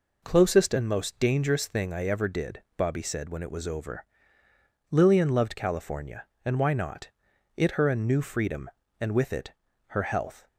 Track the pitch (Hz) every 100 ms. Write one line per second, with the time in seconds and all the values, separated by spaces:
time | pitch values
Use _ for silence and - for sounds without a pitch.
0 | _ _ - 170 180 196 - - 113 104
1 | - _ 123 139 143 143 - 110 92 87
2 | 92 104 104 90 69 - _ - 87 82
3 | - 78 76 82 85 85 82 78 71 60
4 | - _ _ _ _ _ _ _ _ 151
5 | 185 190 156 123 113 - 98 82 - 73
6 | 73 58 - _ 123 127 139 139 80 -
7 | - _ _ _ _ - 170 - 147 120
8 | 113 135 - - 104 76 65 _ _ _
9 | 113 107 131 69 - _ _ _ _ 101
10 | - 90 - - _